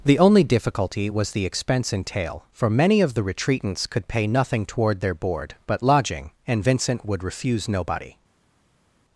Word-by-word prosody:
The 140 -2 +6
only 195 +2 +8
difficulty 105 - -1
was 105 -2 -2
the 105 -4 -2
expense 125 +6 -1
entail, 95 -2 -5
for 115 - 0
many 180 - +5
of 160 -10 +2
the 115 - 0
retreatants 100 - -2
could - - -5
pay 110 -2 -1
nothing 125 -3 0
toward 105 -2 -1
their 95 -3 -1
board - - -6
but - - -2
lodging, 120 - +2 0.2
and 115 -5 -1
Vincent 130 -2 +1
would 100 -3 -4
refuse 110 +2 -3
nobody. 95 -5 -5
115 Hz, 165 wpm, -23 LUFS, 100-130 Hz, 0.2 s, only